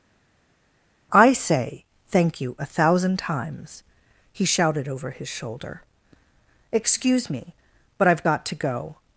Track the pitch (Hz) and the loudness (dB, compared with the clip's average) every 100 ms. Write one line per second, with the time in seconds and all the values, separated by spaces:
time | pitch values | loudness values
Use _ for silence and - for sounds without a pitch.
0 | _ _ _ _ _ _ _ _ _ _ | _ _ _ _ _ _ _ _ _ _
1 | _ 190 240 254 - 147 113 - _ _ | _ 6 8 6 0 -2 -2 -10 _ _
2 | _ 185 170 - 127 - 143 - 160 180 | _ 2 2 -2 -10 -8 -6 2 4 4
3 | 185 185 - 160 160 135 - - _ _ | 0 -2 -4 -6 -6 -12 -16 -20 _ _
4 | _ _ _ - 185 - 165 151 139 135 | _ _ _ -4 -2 2 0 0 -6 -8
5 | 131 - 117 - 117 113 - - _ _ | -10 -12 -12 -10 -10 -12 -14 -16 _ _
6 | _ _ _ _ _ _ _ 226 - - | _ _ _ _ _ _ _ -2 0 0
7 | 262 254 - 131 131 _ _ _ _ _ | 2 0 0 -8 -8 _ _ _ _ _
8 | 180 170 165 151 - 156 143 120 156 156 | 2 4 0 -2 -4 -6 -4 -4 -8 -16
9 | _ | _